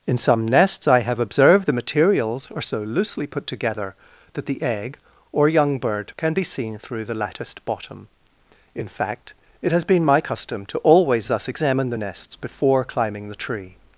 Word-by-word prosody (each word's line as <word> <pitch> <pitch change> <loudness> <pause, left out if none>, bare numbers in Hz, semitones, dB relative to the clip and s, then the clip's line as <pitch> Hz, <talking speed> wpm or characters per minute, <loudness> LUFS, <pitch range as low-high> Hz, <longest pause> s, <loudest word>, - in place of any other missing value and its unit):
In 125 - +1
some 115 -1 +2
nests 140 +11 +4
I 125 -1 +7
have 120 +1 -3
observed 140 - +5
the - - +3
materials 135 - +1
are - - -5
so - - -4
loosely 145 - -3
put 145 -1 -8
together 105 -5 -4 0.4
that - - -8
the 140 - -4
egg 120 +3 -4 0.3
or 150 0 +4
young 150 -3 +3
bird 105 -4 -4
can 160 0 -1
be 190 - 0
seen 115 -9 -3
through 110 +1 -8
the 115 - -6
latticed 105 -3 -7
bottom. - - -8 0.7
In - - -7
fact, - - -6 0.3
it 175 - 0
has 170 -1 +2
been 180 -2 +4
my 140 -1 +5
custom 100 -9 -6
to - - -5
always 155 - +5
thus - - -2
examine 135 -1 0
the 120 - -3
nests 105 -5 -8
before 135 -2 +1
climbing 105 -5 -4
the 105 - -11
tree. 100 -6 -7
125 Hz, 185 wpm, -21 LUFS, 110-150 Hz, 0.7 s, I